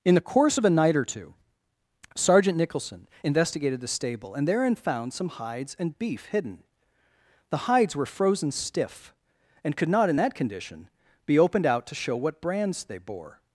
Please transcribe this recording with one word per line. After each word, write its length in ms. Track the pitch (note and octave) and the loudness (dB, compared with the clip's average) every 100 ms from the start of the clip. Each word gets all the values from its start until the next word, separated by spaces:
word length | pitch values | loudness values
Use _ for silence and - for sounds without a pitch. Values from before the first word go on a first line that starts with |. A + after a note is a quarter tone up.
In 120 | F#3 | 6
the 60 | F3 | 4
course 360 | - B3+ D4 C4 | 4 4 4 4
of 80 | |
a 60 | G#3+ | 4
night 260 | D#3+ D#3+ D3+ | 6 4 2
or 80 | |
two, 300 | A#2+ G#2+ F2 - _ _ _ _ _ _ - - | -2 -8 -14 -20 _ _ _ _ _ _ -16 0
Sergeant 420 | - F#3+ G3 E3 | 6 6 6 0
Nicholson 500 | E3 C#3 - F2+ F#2+ _ | -2 -2 -8 -16 -20 _
investigated 580 | D#3 D3 E3 D#3 C#3+ B2+ | 0 2 0 0 -2 -2
the 60 | B2 | -6
stable, 480 | - B2+ A#2 G2 | -4 -4 -6 -8
and 120 | A#2 D3 | -4 0
therein 280 | A3 C4 | 0 0
found 380 | A#3 - B2 A#2+ | 0 -2 -4 -6
some 160 | - F3+ | -6 -8
hides 460 | - A#2 A#2+ C#3 - | -8 -8 -8 -10 -6
and 180 | E3+ D3 | -6 -6
beef 300 | A#3 A#2+ - | -8 -8 -4
hidden. 320 | G#3 C3+ F2 _ _ _ _ _ _ _ _ _ | -4 -4 -14 _ _ _ _ _ _ _ _ _
The 80 | D3+ | -6
hides 380 | - B3 G3+ | 2 2 2
were 100 | D3 | 0
frozen 460 | C3 - F#3+ G3 D3+ | -6 0 0 2 -2
stiff, 640 | - - E3+ B2+ - - _ _ _ _ _ | -4 -6 -4 -4 -8 -20 _ _ _ _ _
and 100 | D3 | -6
could 140 | - D#3 | -2 0
not, 200 | G#3 G3 | 2 2
in 80 | C#3+ | 2
that 180 | C3 | -2
condition, 560 | - A#2+ F#2+ - D#2+ F2 _ _ _ - | -2 -6 -6 -14 -16 -20 _ _ _ 0
be 140 | D3 | 4
opened 260 | F3 G3+ D#3 | 4 4 2
out 200 | A#2+ - | 0 -4
to 80 | - | -10
show 200 | - A#2+ | -6 -4
what 260 | D3+ D#3 | -4 -4
brands 420 | E3+ G3 G3+ E3+ | -6 -2 -4 -4
they 140 | - F#2+ | -10 -14
bore. 420 | F2+ F#2 D2+ - _ | -12 -12 -14 -20 _